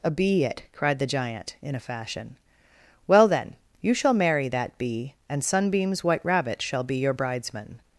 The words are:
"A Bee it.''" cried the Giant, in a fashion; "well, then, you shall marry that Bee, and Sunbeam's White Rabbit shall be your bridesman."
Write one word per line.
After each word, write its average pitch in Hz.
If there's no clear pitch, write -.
"A 175
Bee 185
it.''" -
cried 143
the 139
Giant, 123
in 143
a 123
fashion; 113
"well, 208
then, 165
you 226
shall 254
marry 156
that 123
Bee, 120
and 143
Sunbeam's 190
White 170
Rabbit 170
shall 127
be 131
your 135
bridesman." 127